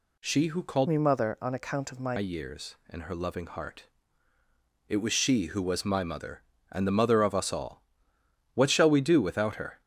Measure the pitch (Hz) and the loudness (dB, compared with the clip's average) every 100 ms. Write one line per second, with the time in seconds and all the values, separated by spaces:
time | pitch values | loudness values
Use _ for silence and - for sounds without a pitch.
0 | _ _ - 139 160 165 - 139 135 151 | _ _ -2 0 0 -4 -4 0 2 2
1 | 151 127 110 - 127 127 - 143 135 127 | 2 2 0 -2 -6 -6 -6 -6 -6 -8
2 | 131 123 98 85 65 76 - - - 82 | -6 -4 -4 -6 -8 -12 -16 -18 -14 -12
3 | 80 87 90 90 82 - 73 - - _ | -8 -6 -6 -6 -10 -10 -10 -14 -20 _
4 | _ _ _ _ _ _ _ _ _ 104 | _ _ _ _ _ _ _ _ _ -2
5 | 107 - - 123 80 101 90 90 104 98 | 0 0 2 2 0 -4 -2 -2 0 -2
6 | 85 73 - - _ _ _ - 95 101 | -2 -8 -10 -14 _ _ _ -2 0 2
7 | 113 110 104 95 - 82 64 - _ _ | 4 4 4 0 -2 -6 -8 -12 _ _
8 | _ _ _ _ _ - 139 - 160 147 | _ _ _ _ _ 2 2 6 6 6
9 | 135 170 92 - 107 - - - | 6 4 4 0 -2 -4 -12 -12